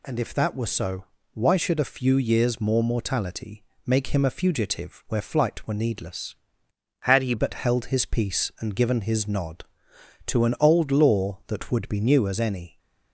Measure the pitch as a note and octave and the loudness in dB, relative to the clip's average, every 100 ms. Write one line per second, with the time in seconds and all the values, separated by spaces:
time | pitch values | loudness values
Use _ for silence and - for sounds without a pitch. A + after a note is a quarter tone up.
0 | - A#2+ A#2+ - D3 C3 A#2 - G2 F#2+ | -6 -6 -4 0 -2 -2 -6 -4 -4 -4
1 | - _ _ - A#2 F#3 - D#3 C3 - | -10 _ _ 0 2 2 0 -2 -2 0
2 | B2+ C3+ A#2 A2+ A#2+ A2+ G#2 A2+ A#2 A#2+ | 2 2 2 2 2 0 2 2 2 -2
3 | - B2+ F#2 - G2 G#2 _ _ - C3 | -2 -4 -4 -8 -12 -16 _ _ 0 0
4 | - C#3+ C3+ - F#3 C#3 G2+ - E2 - | 2 2 2 2 0 0 -2 -4 -8 -14
5 | - A2 - D#3 A#2 - - G#2 A#2 A2 | -4 -4 -2 0 0 -2 -6 -2 -2 -4
6 | E2+ - - - _ _ _ _ _ _ | -10 -10 -14 -16 _ _ _ _ _ _
7 | - C3+ C3 A2+ - - B2+ B2 - G2 | 2 2 2 0 -2 -2 0 0 0 -4
8 | - - G2+ - - - A2 G2+ A#2+ B2 | 0 0 0 -4 -6 -6 -6 0 0 0
9 | G2+ A2 G#2 G2+ E2 E2 - _ _ - | 0 -2 -2 -4 -4 -10 -20 _ _ -20
10 | - _ - A#2+ A#2 - D3+ E3+ C#3+ C#3 | -20 _ -2 2 2 4 4 4 2 4
11 | D3 G2+ F#2+ G2 - G#2 - A2+ F#2+ G2+ | 4 4 0 -6 -8 -8 -2 -4 -2 -2
12 | A2+ C#3+ G2 G2 A2+ F#2+ F2 _ _ _ | 2 2 2 -2 -2 -4 -10 _ _ _
13 | _ | _